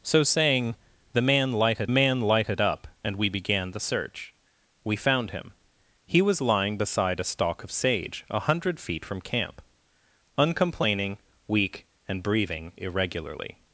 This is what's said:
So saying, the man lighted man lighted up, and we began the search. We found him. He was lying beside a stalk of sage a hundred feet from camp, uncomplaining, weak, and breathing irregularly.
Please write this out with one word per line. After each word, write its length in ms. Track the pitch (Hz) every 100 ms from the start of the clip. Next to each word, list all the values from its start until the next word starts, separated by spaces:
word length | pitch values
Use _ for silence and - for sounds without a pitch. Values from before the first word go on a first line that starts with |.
So 200 | - 160
saying, 520 | 147 160 156 131 117 - _ _ _
the 80 | 120
man 300 | 127 139 131
lighted 400 | 113 113 110 107
man 300 | 127 135 131
lighted 400 | 107 110 110 98
up, 280 | 104 76 - _
and 120 | 104 98
we 120 | 104
began 440 | 95 87 101 92
the 80 | 98
search. 540 | - 113 73 - - _ _ _ _ _
We 120 | 107 107
found 360 | 139 131 110
him. 200 | 98 - _ _ _ _ _ -
He 160 | 170
was 200 | 202 190
lying 360 | 123 104 98 104
beside 420 | 104 - 92 90
a 100 | -
stalk 340 | - 85 82
of 80 | -
sage 520 | - 131 110 - - -
a 100 | 107
hundred 400 | - 165 185 170
feet 240 | - 80
from 160 | - 95
camp, 420 | - 120 95 - _ _ _ _ _ _ _ -
uncomplaining, 800 | 156 165 180 - 110 101 98 101 _ _ -
weak, 400 | 107 98 - _ _ -
and 140 | 95
breathing 500 | 98 110 95 80 82 -
irregularly. 840 | 95 90 92 87 78 76 50 - _